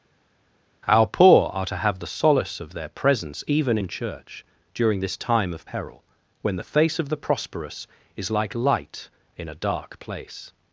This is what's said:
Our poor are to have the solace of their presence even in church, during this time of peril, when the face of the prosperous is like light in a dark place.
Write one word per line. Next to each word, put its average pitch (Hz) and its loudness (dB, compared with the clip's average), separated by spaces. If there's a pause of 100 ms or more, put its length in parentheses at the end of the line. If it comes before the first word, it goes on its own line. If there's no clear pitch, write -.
(840)
Our 110 6
poor 120 8
are 95 -2
to 92 -6
have 95 0
the 87 -6
solace 143 0
of 82 -12
their 80 -8
presence 95 -2
even 139 0
in 98 -2
church, - -10 (280)
during 110 2
this 92 -2
time 101 2
of - -12
peril, 73 -8 (400)
when 98 0
the - -4
face 156 0
of 147 -4
the 147 -2
prosperous - -4 (300)
is 98 -6
like 107 -2
light 117 -2 (280)
in 82 -8
a 78 -10
dark 85 -4
place. - -12 (200)